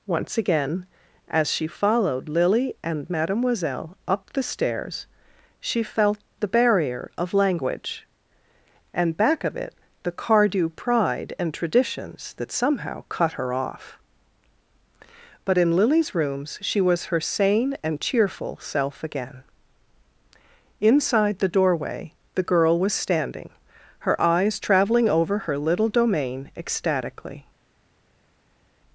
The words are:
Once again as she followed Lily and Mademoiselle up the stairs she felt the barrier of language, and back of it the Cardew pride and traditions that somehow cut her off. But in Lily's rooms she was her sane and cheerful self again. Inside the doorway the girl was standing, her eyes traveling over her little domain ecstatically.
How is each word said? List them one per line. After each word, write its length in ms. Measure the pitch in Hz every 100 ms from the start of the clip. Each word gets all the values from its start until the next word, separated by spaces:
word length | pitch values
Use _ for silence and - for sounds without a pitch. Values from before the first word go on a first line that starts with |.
| -
Once 280 | 170 - -
again 500 | 202 156 139 180 180 _ _ _ _
as 220 | 160 151
she 180 | - 160
followed 600 | - 202 233 185 131 143
Lily 480 | 160 175 220 262 -
and 260 | - 156 151
Mademoiselle 880 | 165 165 214 247 220 160 131 151 - -
up 260 | 196 _
the 100 | -
stairs 640 | 254 - 131 113 - - - _ _ _ _ _
she 240 | - 233
felt 340 | 220 - 208 208 _ _
the 80 | 190
barrier 640 | 233 247 202 143 123 - -
of 160 | 175
language, 720 | 196 196 180 127 - - - - _ _ _ _ _ _ _ _
and 220 | - 170
back 280 | 165 233 320
of 120 | 170
it 200 | - 57 _ _ _
the 100 | 180
Cardew 580 | - - 214 208 190 165
pride 680 | - - 240 165 123 - -
and 160 | 175
traditions 800 | - 165 233 262 - 90 - - -
that 140 | 120
somehow 520 | - 262 285 143 - -
cut 240 | - 160
her 200 | - 127
off. 460 | 127 131 - - - _ _ _ _ _ _ _ _ _ _ - - - -
But 140 | - 180
in 160 | 170
Lily's 400 | 170 226 320 311
rooms 420 | 180 143 139 147 -
she 180 | - 208
was 240 | 180 175
her 160 | - 165
sane 560 | - - 196 214 262 277
and 180 | 156 156
cheerful 560 | - 240 196 - - 139
self 460 | - 147 139 -
again. 400 | 156 139 123 131 - _ _ _ _ _ _ _ _ - _ _ _ _
Inside 580 | 214 285 - 226 208 190
the 100 | 190
doorway 680 | 190 185 170 143 117 156 _ _
the 100 | -
girl 360 | 180 175 160 170
was 140 | 190
standing, 580 | - - 170 127 - - _ _ - - _
her 200 | - -
eyes 400 | 170 170 202 -
traveling 480 | - 190 202 240 220
over 320 | 165 165 208
her 200 | - 143
little 300 | 151 180 220
domain 600 | 233 233 170 131 131 139 -
ecstatically. 880 | - - 165 143 131 - - 143 - _ _ _ _ _ _ _ _ _ _ _ _ _ _